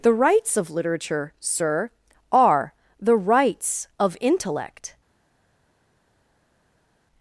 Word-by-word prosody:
The 235 0 +6
rights 310 - +3
of 175 -6 -2
literature, 165 -2 -5
Sir, 165 +7 -2 0.4
are - - +4 0.3
the 235 0 +3
rights 230 +1 +1
of 195 -3 0
intellect. 310 +11 -3
210 Hz, 85 wpm, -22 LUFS, 165-245 Hz, 0.4 s, The